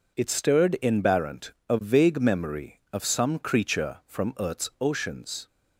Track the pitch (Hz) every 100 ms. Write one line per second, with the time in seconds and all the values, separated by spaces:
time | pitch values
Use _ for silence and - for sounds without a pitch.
0 | _ - 120 - - 147 180 - 123 110
1 | 98 92 76 65 - _ - 117 104 127
2 | 165 151 120 92 82 73 67 _ _ 101
3 | - - 123 160 - 123 101 87 76 64
4 | _ - 101 - 90 - - _ 139 147
5 | - 65 - - - _ _